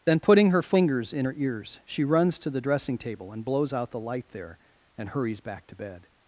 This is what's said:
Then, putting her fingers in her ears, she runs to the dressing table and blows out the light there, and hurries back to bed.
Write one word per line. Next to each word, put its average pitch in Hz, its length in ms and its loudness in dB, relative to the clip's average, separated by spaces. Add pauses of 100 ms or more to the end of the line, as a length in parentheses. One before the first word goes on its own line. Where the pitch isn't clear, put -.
Then, 160 140 4
putting 202 320 6
her 180 100 4
fingers 143 520 2
in 139 120 -2
her 131 140 -2
ears, 123 480 -6
she - 200 -2
runs 160 340 2
to 151 120 -6
the 131 100 -2
dressing 139 360 -2
table 98 340 -10
and 110 140 -10
blows 135 280 -2
out 123 180 -4
the 120 80 -8
light 120 320 -8
there, 85 280 -14 (380)
and 104 120 -8
hurries 113 320 -4
back 101 260 -14
to - 80 -20
bed. 95 320 -14 (200)